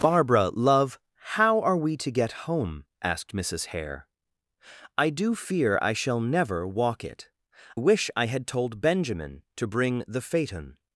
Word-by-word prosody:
"Barbara, 150 Hz, -, +5 dB
love, 135 Hz, +3 st, +3 dB, 0.4 s
how 220 Hz, 0 st, +6 dB
are 185 Hz, -3 st, +3 dB
we 155 Hz, -1 st, -1 dB
to 140 Hz, -, -4 dB
get 125 Hz, +3 st, -2 dB
home?" 95 Hz, -, -3 dB, 0.2 s
asked -, -, -3 dB
Missus -, -, -3 dB
Hare. 70 Hz, -4 st, -9 dB, 0.9 s
"I 150 Hz, +2 st, +4 dB
do 210 Hz, +9 st, 0 dB
fear 175 Hz, -, +1 dB
I 110 Hz, -, +1 dB
shall 120 Hz, +2 st, -1 dB
never 115 Hz, -, 0 dB
walk 115 Hz, +4 st, -1 dB
it. -, -, -13 dB, 0.4 s
wish 185 Hz, -, +4 dB
I 115 Hz, 0 st, +2 dB
had 130 Hz, +1 st, -4 dB
told 125 Hz, -4 st, -3 dB
Benjamin 85 Hz, -, -1 dB
to 120 Hz, -, -3 dB
bring 125 Hz, +2 st, -1 dB
the 130 Hz, -, -5 dB
phaeton." 95 Hz, -, -4 dB
125 Hz, 155 wpm, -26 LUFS, 110-160 Hz, 0.9 s, how